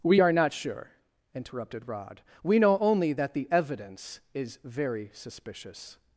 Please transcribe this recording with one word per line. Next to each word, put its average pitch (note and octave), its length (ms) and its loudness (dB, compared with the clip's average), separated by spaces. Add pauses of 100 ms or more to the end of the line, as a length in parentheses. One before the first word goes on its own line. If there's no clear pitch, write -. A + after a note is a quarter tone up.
"We F#3+ 180 6
are F3 140 6
not D#3+ 200 2
sure," - 380 -10 (440)
interrupted A#2+ 520 -10
Rod. G2+ 340 -12 (220)
"We G#3 160 4
know G3+ 200 6
only G#3 340 2
that C#3 200 -4
the C3+ 180 -4
evidence B2+ 720 -4 (120)
is C3+ 300 -8
very A#2+ 500 -6
suspicious. - 840 -16 (180)